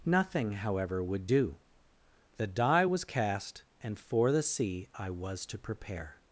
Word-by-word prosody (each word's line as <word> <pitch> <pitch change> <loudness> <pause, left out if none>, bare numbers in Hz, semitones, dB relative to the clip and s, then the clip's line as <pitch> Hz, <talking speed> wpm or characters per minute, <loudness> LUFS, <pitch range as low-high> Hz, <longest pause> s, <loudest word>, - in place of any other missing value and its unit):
Nothing, 175 - +2
however, 95 -3 -2
would 95 +1 -4
do; 130 -1 +3 0.8
the 110 - -1
die 145 - +5
was 185 -1 +2
cast, 100 - -2 0.2
and 105 -2 -6
for 120 +3 +3
the 155 +1 +4
sea 100 -12 -1
I 95 -2 -7
was 90 0 -6
to - - -8
prepare. - - -9
105 Hz, 150 wpm, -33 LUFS, 95-150 Hz, 0.8 s, die